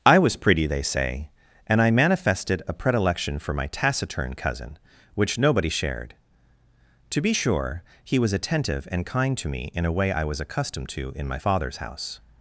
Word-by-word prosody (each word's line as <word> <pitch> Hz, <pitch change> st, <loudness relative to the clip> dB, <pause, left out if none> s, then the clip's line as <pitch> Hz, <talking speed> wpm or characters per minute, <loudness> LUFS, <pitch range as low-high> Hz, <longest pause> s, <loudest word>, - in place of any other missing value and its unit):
I 175 Hz, -, +11 dB
was 185 Hz, -, +5 dB
pretty, 80 Hz, -6 st, +4 dB
they 70 Hz, -2 st, -2 dB
say, 65 Hz, +3 st, -2 dB, 0.4 s
and 110 Hz, +1 st, +5 dB
I 115 Hz, 0 st, +6 dB
manifested 130 Hz, -, +3 dB
a 85 Hz, -, -4 dB
predilection 90 Hz, -, 0 dB
for 75 Hz, -, -5 dB
my 70 Hz, -1 st, -3 dB
taciturn 105 Hz, -, -1 dB
cousin -, -, -6 dB, 0.4 s
which 105 Hz, +2 st, +1 dB
nobody 115 Hz, -, +4 dB
shared. 65 Hz, -5 st, -3 dB, 1.0 s
To 150 Hz, -, +1 dB
be 215 Hz, +2 st, +2 dB
sure, 75 Hz, -, 0 dB, 0.2 s
he 135 Hz, -, +2 dB
was 115 Hz, -4 st, +2 dB
attentive 110 Hz, -, -1 dB
and 90 Hz, -1 st, -2 dB
kind 130 Hz, +3 st, 0 dB
to 80 Hz, -, -4 dB
me 65 Hz, -3 st, -6 dB
in 85 Hz, 0 st, -2 dB
a 85 Hz, -, +1 dB
way 95 Hz, +3 st, +1 dB
I 80 Hz, -4 st, -1 dB
was 75 Hz, -1 st, -4 dB
accustomed 75 Hz, -, -5 dB
to 65 Hz, 0 st, -7 dB
in 70 Hz, -, -6 dB
my 65 Hz, 0 st, -5 dB
father's 95 Hz, +5 st, -1 dB
house. -, -, -8 dB
90 Hz, 185 wpm, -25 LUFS, 70-120 Hz, 1.0 s, I